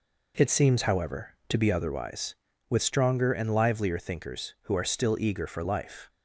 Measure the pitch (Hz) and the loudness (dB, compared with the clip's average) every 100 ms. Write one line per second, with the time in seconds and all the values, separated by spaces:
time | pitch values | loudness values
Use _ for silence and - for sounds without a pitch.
0 | _ _ _ - 143 - 139 123 - 92 | _ _ _ 0 2 4 4 4 2 0
1 | 78 67 110 _ _ 113 110 87 78 69 | -2 -6 -10 _ _ 2 2 2 -2 -4
2 | 58 - - - _ _ _ 117 - 143 | -8 -8 -10 -12 _ _ _ 0 0 2
3 | 127 127 127 101 110 107 117 110 101 85 | 2 2 0 0 0 2 2 2 0 -2
4 | - 85 - 64 - _ - 92 - - | -4 -8 -8 -10 -12 _ -2 -2 0 0
5 | 117 110 110 92 78 - 87 98 - - | 0 0 -2 -2 -6 -4 -4 -4 -6 -18
6 | - _ | -20 _